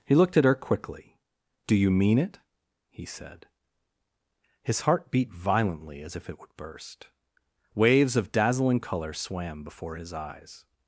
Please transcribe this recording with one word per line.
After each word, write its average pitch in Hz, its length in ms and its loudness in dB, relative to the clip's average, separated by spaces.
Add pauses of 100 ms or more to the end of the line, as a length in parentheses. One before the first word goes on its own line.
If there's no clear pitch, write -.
He 139 100 4
looked 170 220 4
at 147 80 6
her 131 100 6
quickly. - 600 -6 (500)
"Do 113 80 4
you 98 160 4
mean 98 260 4
it?" 160 220 -2 (500)
he 120 160 -14
said. 80 420 -16 (1160)
His - 180 -2
heart - 320 -2
beat 123 200 0
violently 87 680 -2
as - 140 -14
if - 140 -10
it 80 100 -12
would - 180 -20
burst. - 520 -16 (640)
Waves 123 420 4
of 98 160 -2
dazzling 123 480 2
color 80 320 -6
swam 85 500 -8
before 80 340 -12
his 85 160 -12
eyes. 76 520 -14 (240)